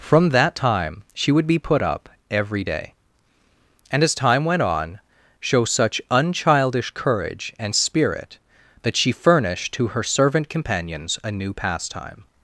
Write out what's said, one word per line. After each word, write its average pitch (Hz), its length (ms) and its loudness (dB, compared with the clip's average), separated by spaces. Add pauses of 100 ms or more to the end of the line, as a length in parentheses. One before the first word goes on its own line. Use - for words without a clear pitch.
From 170 300 4
that 131 260 2
time 95 480 -2 (100)
she - 180 -2
would 156 140 4
be 165 140 2
put 143 220 0
up 80 260 -4 (240)
every 104 320 0
day, 85 320 -6 (960)
and 139 140 2
as 160 100 2
time 131 320 2
went 170 160 0
on 85 380 -2 (400)
show 120 260 2
such - 340 0 (120)
unchildish 135 800 2
courage 98 680 -4
and 107 160 -4
spirit - 640 -2 (460)
that 113 120 0
she - 160 2
furnished 127 600 2
to 123 140 -2
her 110 160 -4
servant 139 440 0
companions 85 760 -6
a 110 80 -6
new 98 220 -4
pastime. - 720 -8 (180)